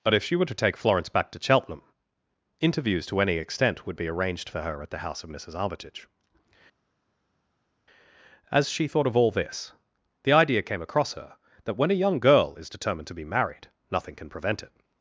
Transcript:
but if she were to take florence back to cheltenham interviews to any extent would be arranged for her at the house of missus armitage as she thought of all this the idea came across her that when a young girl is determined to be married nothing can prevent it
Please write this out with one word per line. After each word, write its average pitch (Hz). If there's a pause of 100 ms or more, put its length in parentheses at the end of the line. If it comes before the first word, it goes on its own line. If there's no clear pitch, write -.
but 107
if 104
she -
were 175
to 123
take 104
florence 95
back -
to -
cheltenham 131 (760)
interviews 120
to 98
any 95
extent 92
would 92
be 85
arranged 87
for 82
her 76
at 76
the 80
house 82
of 82
missus 78
armitage 85 (2500)
as 143
she -
thought 143
of 117
all 117
this - (500)
the 135
idea 139
came 95
across 131
her 73 (320)
that 101
when 147
a 190
young 190
girl 110
is 82
determined 82
to 90
be 80
married 117 (220)
nothing -
can 80
prevent 90
it - (300)